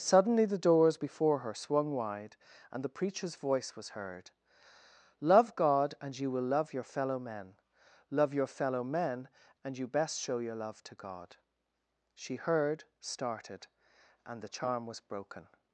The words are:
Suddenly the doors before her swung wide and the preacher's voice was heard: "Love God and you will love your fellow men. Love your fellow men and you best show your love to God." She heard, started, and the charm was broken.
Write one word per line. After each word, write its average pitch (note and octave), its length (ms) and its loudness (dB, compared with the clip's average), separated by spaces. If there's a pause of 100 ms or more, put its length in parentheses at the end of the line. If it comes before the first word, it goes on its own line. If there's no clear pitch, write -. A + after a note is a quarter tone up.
Suddenly A3 440 6
the G3+ 120 -2
doors D#3+ 400 6
before D3+ 440 0
her A#2 140 -6
swung D3 400 0
wide G#2+ 440 -6 (340)
and C3 140 -6
the C3 40 -4
preacher's F#3 460 -6
voice C3+ 400 -2
was A2 140 -14
heard: F#2 420 -12 (880)
"Love G3+ 380 6
God C#3+ 420 4
and C#3 180 -10
you C3+ 140 -2
will B2+ 100 -2
love C#3 300 0
your B2+ 120 -6
fellow C3+ 360 -4
men. G#2 380 -12 (520)
Love C#3+ 240 2
your C3+ 140 2
fellow C3 340 -2
men C3 460 -4 (340)
and C3+ 160 -8
you B2+ 100 -6
best D3+ 340 -2
show B2+ 160 -4
your A#2 180 -6
love A2 280 -8
to - 120 -18
God." F#2 400 -14 (760)
She - 240 -10
heard, D#3 480 0 (160)
started, A2 680 -8 (580)
and A#2 160 -12
the G#2+ 60 -12
charm B2 400 -4
was A2+ 140 -12
broken. G2 480 -12 (240)